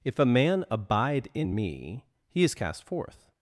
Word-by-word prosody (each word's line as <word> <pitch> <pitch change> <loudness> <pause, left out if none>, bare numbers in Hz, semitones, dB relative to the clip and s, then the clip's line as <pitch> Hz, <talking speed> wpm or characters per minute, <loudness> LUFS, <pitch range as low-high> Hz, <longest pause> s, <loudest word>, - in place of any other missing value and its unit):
'If 130 - -4
a 145 - +6
man 150 +10 +4
abide 110 +6 0
in 155 -11 -2
me, 100 - -6 0.2
he 180 0 +1
is 170 - +4
cast - - -6
forth.' - - -9
125 Hz, 175 wpm, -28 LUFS, 105-145 Hz, 0.2 s, a